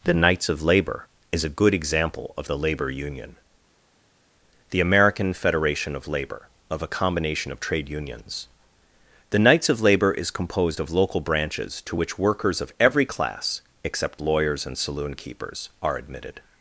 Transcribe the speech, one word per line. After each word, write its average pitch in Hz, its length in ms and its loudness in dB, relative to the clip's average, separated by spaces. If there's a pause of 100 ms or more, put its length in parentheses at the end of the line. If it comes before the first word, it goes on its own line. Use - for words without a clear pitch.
The 85 120 2
"Knights 87 340 4
of 76 140 -2
Labor" 87 420 2 (260)
is 85 120 0
a 78 160 -6
good 104 160 6
example 80 600 -2
of - 140 -8
the 71 100 -2
labor 135 320 -2
union, 120 480 -8 (1300)
the 90 120 0
"American 98 520 4
Federation 78 640 0
of 67 100 -10
Labor" 71 400 -6 (220)
of 80 140 -4
a 78 40 -6
combination 82 640 -2
of 67 80 -10
trade 76 300 -4
unions. 69 600 -10 (840)
The 104 80 4
Knights 139 320 6
of 113 100 0
Labor 101 320 6
is - 160 -4
composed 85 500 -2
of 80 120 -4
local 92 300 0
branches 78 680 -4
to 85 100 -4
which 85 240 -4
workers 98 420 0
of 80 200 -8
every 131 240 4
class - 560 -6 (240)
except - 340 -4
lawyers 76 480 0
and 65 100 -8
saloon 71 380 -6
keepers - 540 -12 (120)
are 73 140 0
admitted. 65 460 -12 (200)